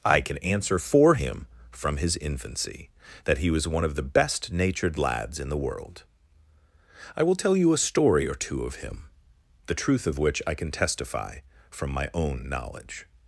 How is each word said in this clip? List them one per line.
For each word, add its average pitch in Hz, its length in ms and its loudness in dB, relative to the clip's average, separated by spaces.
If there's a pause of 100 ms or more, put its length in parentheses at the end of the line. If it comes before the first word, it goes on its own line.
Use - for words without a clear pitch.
I 76 180 6
can - 180 -6
answer 98 400 0
for 147 360 8
him 64 340 -2 (240)
from 73 260 -4
his 82 200 0
infancy, - 760 -8 (340)
that 80 140 2
he 85 120 2
was 80 160 2
one 82 180 0
of 76 100 -2
the 69 80 -4
best 135 500 0
natured 90 440 0
lads 62 420 -4
in 67 100 -6
the 73 80 -2
world. 67 480 -6 (1120)
I 156 60 0
will 180 120 4
tell 190 220 2
you 170 160 6
a 151 40 4
story 90 500 4
or 73 80 -4
two 65 280 -6
of 65 140 -8
him, - 320 -12 (580)
the - 80 -2
truth 131 320 0
of 73 120 0
which 73 280 2
I 82 80 -2
can 78 160 -6
testify 58 680 -4 (300)
from - 220 -6
my 67 240 -2
own 67 340 -2
knowledge. - 580 -10 (200)